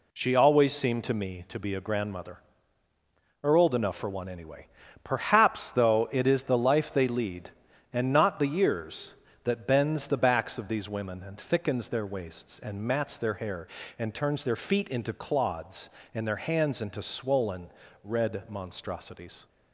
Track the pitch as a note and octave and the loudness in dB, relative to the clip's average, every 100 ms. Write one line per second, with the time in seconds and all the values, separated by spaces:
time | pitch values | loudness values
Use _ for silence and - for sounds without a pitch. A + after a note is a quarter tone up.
0 | _ - B2+ B2+ C#3 D3 C#3+ - B2+ A#2+ | _ -4 2 6 8 8 4 2 0 0
1 | - A2 F#2+ F#2 F2 G#2+ G2 F#2+ F#2 G#2 | -2 -4 -4 -8 -10 -6 -4 -4 -2 -2
2 | G#2 F#2 F2 F2 _ _ _ _ _ _ | -2 -6 -10 -16 _ _ _ _ _ _
3 | _ _ _ _ D3 D#3+ E3+ B2 G#2 - | _ _ _ _ 4 6 6 4 0 -2
4 | G#2 F#2+ F#2 F2+ D#2+ D2 - _ - - | -6 -6 -8 -10 -12 -16 -18 _ -20 -20
5 | - C3+ - G#3+ A3 - - B2+ A#2 A2 | -4 -4 4 6 6 2 -2 4 4 4
6 | A#2 C3+ B2+ C3+ - B2 B2 D3+ D3+ C#3 | 2 2 2 2 2 2 4 2 2 0
7 | C3 A#2+ G#2+ F2+ F2 _ _ _ _ A#2+ | 2 0 -4 -6 -14 _ _ _ _ -2
8 | B2+ C#3+ F#3+ F#3+ C#3+ E3 F#3 F2+ D#2+ - | 2 4 4 2 -2 2 2 0 -6 -14
9 | - - _ _ - A2+ A2 C#3 D3 D#3 | -16 -20 _ _ -2 -2 2 2 4 -2
10 | - B2+ C3 A#2+ - - G2 A2 G2 G2+ | -2 2 4 2 -2 -8 -4 -4 -2 -6
11 | G2 F2+ F#2+ G2+ - E3+ D3+ B2+ A2 A#2 | -6 -8 -12 -14 -2 0 0 -2 -2 -4
12 | G2+ G2 E2+ - - - A2 G2+ A2+ C#3 | -4 -8 -8 -14 -14 -12 -8 -6 -2 -2
13 | C#3+ - A2+ G#2 G#2+ F2+ E2 - - - | -2 -4 -4 -2 -6 -6 -10 -14 -16 -6
14 | A2+ - C#3+ D3 B2+ A2+ - G3+ G3 B2+ | -6 -2 -2 -2 -2 -4 0 -2 0 -4
15 | A2 G2+ - C#3+ A2 E2 E2+ - - - | -4 -8 -2 0 0 -4 -10 -16 -16 -20
16 | - A2+ A2 G#2 - E3 D3+ B2 G#2 G#2+ | -10 -6 -4 -4 -2 0 0 -2 -6 -6
17 | - - B2+ C#3 A2 F#2 F2 - - - | -8 -8 0 0 0 -4 -12 -20 -20 -20
18 | G2+ A#2 A2+ G2+ F#2+ G#2 F2+ - - F2 | -4 -2 0 -2 -8 -10 -8 -10 -8 -8
19 | - - F2 - - _ _ | -10 -14 -16 -16 -20 _ _